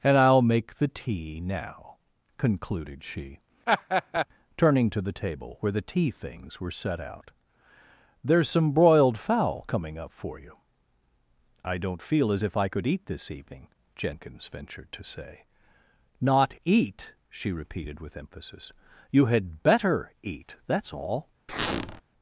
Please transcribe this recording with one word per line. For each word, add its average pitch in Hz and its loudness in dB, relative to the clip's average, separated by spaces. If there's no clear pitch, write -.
"And 139 6
I'll 131 8
make 117 2
the 147 2
tea 82 -6
now," - -6
concluded 80 -2
she, 67 -12
turning 135 4
to 107 -2
the 92 -6
table 65 -8
where 101 0
the 101 -2
tea 160 -2
things 64 -14
were 87 -6
set 87 -6
out. - -14
"There's 156 4
some 156 2
broiled 151 6
fowl 202 -2
coming 80 -4
up 80 -10
for 69 -12
you." - -20
"I 90 -4
don't 90 -6
feel 139 0
as 98 0
if 104 -4
I 101 0
could 98 -4
eat 180 -2
this - -8
evening," - -14
Jenkins - -10
ventured 73 -16
to - -16
say. - -14
"Not 135 2
eat!" 170 0
she - -6
repeated 78 -8
with 78 -14
emphasis. - -16
"You 135 6
had 95 0
better 175 2
eat - -10
that's 170 -4
all. 98 -6